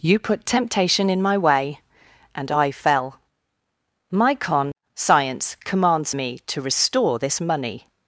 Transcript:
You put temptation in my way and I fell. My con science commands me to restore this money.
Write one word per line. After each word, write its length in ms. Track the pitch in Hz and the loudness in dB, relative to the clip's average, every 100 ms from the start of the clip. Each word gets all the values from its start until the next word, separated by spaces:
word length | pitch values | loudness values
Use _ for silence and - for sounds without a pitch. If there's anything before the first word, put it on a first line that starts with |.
You 140 | 160 214 | 2 2
put 300 | - 208 - | 2 -4 0
temptation 640 | 240 233 202 180 - 196 | 0 0 0 0 2 0
in 100 | 185 | 0
my 160 | 196 202 | 0 2
way 420 | 165 139 139 143 _ _ _ _ _ | 4 2 0 -10 _ _ _ _ _
and 180 | - 135 | -12 -2
I 200 | 147 143 | 0 0
fell. 480 | - 151 139 131 - _ _ _ _ _ _ _ _ _ | 0 2 2 0 -14 _ _ _ _ _ _ _ _ _
My 240 | 190 247 | 0 0
con 380 | 277 - 147 143 - _ | 0 -2 -2 -2 -8 _
science 600 | - - 156 135 127 - - | -6 4 4 4 -6 -8 -10
commands 520 | - 190 180 160 147 | -4 2 2 2 -2
me 260 | 139 131 123 - | -4 -6 -8 -10
to 140 | - | -8
restore 580 | 135 - - 262 208 117 | -4 -2 0 2 0 0
this 220 | 139 - | -2 -4
money. 480 | 170 156 120 104 _ _ | -2 -2 -4 -8 _ _